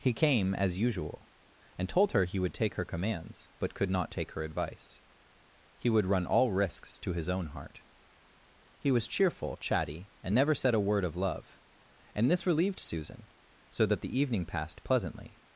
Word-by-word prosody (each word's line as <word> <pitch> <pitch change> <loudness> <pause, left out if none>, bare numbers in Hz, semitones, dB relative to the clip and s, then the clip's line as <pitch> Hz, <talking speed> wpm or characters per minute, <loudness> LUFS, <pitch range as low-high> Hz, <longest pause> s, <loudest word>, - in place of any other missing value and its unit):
He 130 - +3
came 115 -10 +3
as 95 -2 0
usual, 100 -9 -2 0.5
and 95 - -2
told 195 - +3
her 95 -5 +4
he 95 +2 -3
would 90 -1 -1
take - - 0
her - - -3
commands, 90 0 -4
but - - -3
could 100 -1 0
not 90 -3 0
take - - -5
her - - -5
advice. 80 0 -5 0.8
He 120 - +1
would 110 -4 +3
run 95 -2 +2
all 125 +6 +4
risks 95 -2 -1
to - - -3
his 85 0 -3
own 90 -2 -1
heart. 75 - -12 1.0
He 140 - 0
was 120 -4 +4
cheerful, 185 +7 +1
chatty 80 +5 -2
and 100 - 0
never 140 +6 +5
said 130 -3 +3
a 105 -2 +2
word 105 -2 +2
of 90 0 -3
love; 95 -2 -3 0.6
and 115 +9 +3
this 180 0 +4
relieved 180 +3 +2
Susan, 80 -2 -3 0.5
so - - +3
that - - 0
the 130 - -2
evening 120 -11 +1
passed 75 -2 -5
pleasantly. - - -2
100 Hz, 185 wpm, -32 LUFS, 90-125 Hz, 1.0 s, never